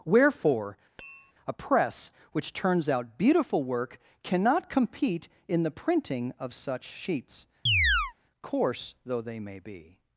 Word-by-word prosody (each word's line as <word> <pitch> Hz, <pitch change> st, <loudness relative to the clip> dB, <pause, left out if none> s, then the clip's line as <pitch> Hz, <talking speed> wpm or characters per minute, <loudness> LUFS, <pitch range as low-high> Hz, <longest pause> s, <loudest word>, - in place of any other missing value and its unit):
Wherefore, 155 Hz, -, +4 dB, 0.7 s
a -, -, -4 dB
press 60 Hz, -, 0 dB, 0.2 s
which -, -, -4 dB
turns 180 Hz, -4 st, +1 dB
out 120 Hz, -5 st, -2 dB
beautiful 275 Hz, -, +3 dB
work 125 Hz, -1 st, -4 dB, 0.2 s
cannot 240 Hz, -, +2 dB
compete 240 Hz, -, -1 dB, 0.2 s
in 170 Hz, -2 st, +1 dB
the 160 Hz, -, -1 dB
printing 140 Hz, -, -2 dB
of 130 Hz, -2 st, -9 dB
such 130 Hz, +2 st, -6 dB
sheets, -, -, -7 dB, 1.0 s
coarse -, -, -2 dB
though 125 Hz, -1 st, -3 dB
they 115 Hz, -1 st, -10 dB
may 100 Hz, -2 st, -12 dB
be. 90 Hz, -2 st, -18 dB
140 Hz, 125 wpm, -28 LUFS, -, 1.0 s, Wherefore